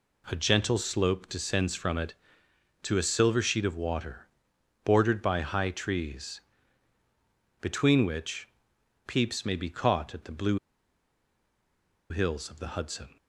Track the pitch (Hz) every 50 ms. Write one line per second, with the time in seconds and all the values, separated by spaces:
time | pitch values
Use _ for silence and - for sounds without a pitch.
0 | _ _ _ _ _ - 98 82 - - 107 107 104 - 120 104 - - - 104
1 | 95 92 95 92 - - - 90 - - - 98 95 90 - - - 90 82 82
2 | 82 80 - _ _ _ _ _ _ _ _ _ _ _ _ _ - - 107 95
3 | 85 - - - 113 113 110 120 107 - - 113 101 98 85 85 85 85 85 80
4 | 82 78 69 - - _ _ _ _ _ _ _ _ _ _ _ _ - 107 107
5 | 107 113 113 104 - 98 92 87 82 - - 98 95 95 90 - - - 98 90
6 | 82 73 69 67 - - - - _ _ _ _ _ _ _ _ _ _ _ _
7 | _ _ _ _ _ _ _ _ _ _ _ _ - - - - - 143 143 139
8 | 113 85 78 80 - - - - - _ _ _ _ _ _ _ _ _ _ _
9 | _ - - 131 120 117 - - - 104 95 85 90 82 - - - 123 101 80
10 | 76 - - 80 _ - 82 78 98 104 104 101 _ _ _ _ _ _ _ _
11 | _ _ _ _ _ _ _ _ _ _ _ _ _ _ _ _ _ _ _ _
12 | _ _ 82 90 95 85 78 73 - - 76 78 90 80 - 92 80 - - -
13 | 71 69 - _ _